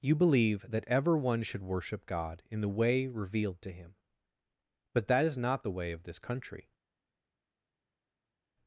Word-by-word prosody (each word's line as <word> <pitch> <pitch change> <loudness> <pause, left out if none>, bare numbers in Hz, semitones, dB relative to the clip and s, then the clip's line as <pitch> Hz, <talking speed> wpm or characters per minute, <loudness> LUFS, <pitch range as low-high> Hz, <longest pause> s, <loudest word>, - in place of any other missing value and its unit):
You 150 +2 +4
believe 115 - +5
that 110 -2 -3
ever 135 +7 +4
one 125 -5 +1
should 100 - -5
worship 95 +2 -5
God 85 -1 -5
in 110 -1 -6
the 105 - 0
way 120 +5 +2
revealed 105 -4 -3
to 95 - -9
him. 90 +1 -18 1.0
But 115 -5 +1
that 130 +4 +6
is 155 -4 0
not 125 +2 -1
the 105 - -3
way 90 -2 -4
of 85 0 -10
this 85 -1 -11
country. 125 +7 -8
110 Hz, 160 wpm, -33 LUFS, 95-125 Hz, 1.0 s, that